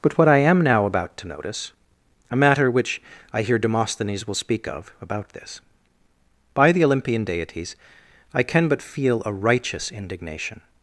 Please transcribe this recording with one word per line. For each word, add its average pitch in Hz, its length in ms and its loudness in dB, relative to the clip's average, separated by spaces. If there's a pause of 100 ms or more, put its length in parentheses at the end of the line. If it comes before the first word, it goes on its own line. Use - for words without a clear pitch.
But - 160 0
what 160 100 6
I 147 100 6
am 165 240 4
now 120 240 4
about 92 320 -4
to 95 100 -14
notice 80 440 -10 (600)
a 123 60 -2
matter 139 320 4
which 120 320 0 (320)
I 113 80 -2
hear 113 180 2
Demosthenes 110 680 -2
will 101 80 -6
speak - 320 -4
of - 340 -10
about 101 320 -8
this, - 280 -18 (920)
by 147 200 6
the 175 120 4
Olympian 127 400 0
deities, 85 500 -6 (600)
I 127 80 2
can 165 260 0
but 139 140 0
feel 123 420 -2
a 104 80 -4
righteous 110 580 -2
indignation. 90 720 -10 (220)